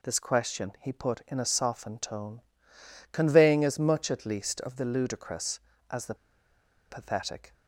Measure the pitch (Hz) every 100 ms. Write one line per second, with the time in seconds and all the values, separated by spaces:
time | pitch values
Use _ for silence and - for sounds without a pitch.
0 | - - - 123 117 - 95 - 135 127
1 | 131 113 - 131 120 - 123 117 110 107
2 | - 107 104 113 _ _ _ - - -
3 | - - 160 156 156 147 147 147 156 156
4 | - 127 107 104 - - - 127 123 127
5 | 127 104 - 82 - - _ _ _ 123
6 | - - _ _ _ _ _ _ _ -
7 | - 98 - - - _